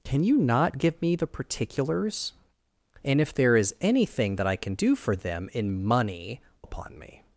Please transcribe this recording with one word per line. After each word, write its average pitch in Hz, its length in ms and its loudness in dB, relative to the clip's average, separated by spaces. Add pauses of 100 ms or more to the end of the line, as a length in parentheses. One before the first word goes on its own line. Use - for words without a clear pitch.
Can 139 200 0
you 254 140 4
not 135 400 2
give 160 260 0
me 170 140 0
the 170 120 -4
particulars? - 1040 -4 (720)
and 139 180 2
if 147 120 0
there 123 220 4
is 104 260 2
anything 180 540 2
that 95 120 0
I 95 80 2
can 98 200 -6
do 247 200 2
for - 200 -2
them 87 380 -6
in 101 300 -2
money 104 580 -2 (200)
upon - 380 -12
me. - 240 -20 (140)